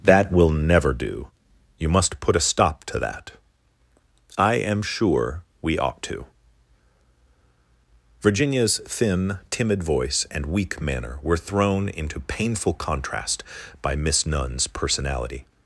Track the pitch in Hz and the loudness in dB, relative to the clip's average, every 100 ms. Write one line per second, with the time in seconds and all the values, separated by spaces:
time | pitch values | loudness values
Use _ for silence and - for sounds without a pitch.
0 | - 98 101 87 82 78 78 85 71 64 | 8 6 6 6 6 4 4 4 4 -2
1 | 55 50 67 _ _ _ _ _ 80 92 | -6 -8 -14 _ _ _ _ _ 2 2
2 | - - - 90 - - 95 64 - - | 2 0 0 2 2 2 0 0 -8 -6
3 | 58 - - - _ _ _ _ _ _ | -6 -8 -18 -20 _ _ _ _ _ _
4 | _ _ _ - 101 120 - 104 107 - | _ _ _ 0 2 2 0 -2 -4 0
5 | 107 67 58 80 - _ 82 80 - - | 2 2 0 -6 -14 _ -4 -2 -2 -6
6 | - - - _ _ _ _ _ _ _ | -10 -10 -12 _ _ _ _ _ _ _
7 | _ _ _ _ _ _ _ _ _ _ | _ _ _ _ _ _ _ _ _ _
8 | _ _ 104 101 143 131 110 - - - | _ _ 2 4 2 2 2 0 -6 0
9 | 113 92 95 95 - - 113 98 80 69 | 2 2 0 -4 -8 -2 0 0 0 0
10 | 62 - - 78 71 95 92 - 76 65 | 0 -4 -4 -6 -2 -2 -2 -4 -4 -4
11 | 58 67 73 85 - 101 101 98 101 - | -6 -8 -2 -2 0 2 2 2 -2 -6
12 | 78 - - - 208 110 95 82 - 73 | -8 -8 -8 -4 -2 0 -2 -2 -4 -4
13 | - 53 - - - - - - 71 71 | -4 -8 -6 -8 -8 -18 -18 -6 -4 0
14 | 78 78 80 73 64 64 - - - - | 0 0 0 -2 -4 -4 -6 -4 -4 -2
15 | 67 65 60 67 - _ | -2 -4 -6 -10 -16 _